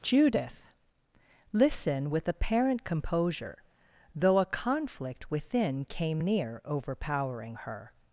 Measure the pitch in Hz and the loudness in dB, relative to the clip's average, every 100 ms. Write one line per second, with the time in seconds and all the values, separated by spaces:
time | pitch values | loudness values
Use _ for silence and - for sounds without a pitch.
0 | - 254 302 175 123 - - _ _ _ | 4 6 6 4 -4 -12 -20 _ _ _
1 | _ _ _ _ _ 208 285 - - 135 | _ _ _ _ _ 4 4 4 -2 -2
2 | 143 160 - - - 226 262 247 - 160 | 0 0 -2 0 2 2 2 0 -2 -2
3 | - 170 175 160 104 - - _ _ _ | 0 0 0 -2 -8 -12 -20 _ _ _
4 | - 147 185 190 185 - 240 294 294 - | -14 2 4 4 2 -2 -2 -2 -4 -6
5 | 131 127 - 151 - 247 185 135 139 - | -10 -10 -4 -4 -2 0 0 -2 -4 -4
6 | 165 160 170 214 117 117 - 147 135 131 | -2 0 0 0 -2 -8 -4 -4 -4 -6
7 | 156 143 135 120 113 117 - 104 110 _ | -4 -2 -2 -6 -10 -10 -10 -10 -14 _
8 | _ | _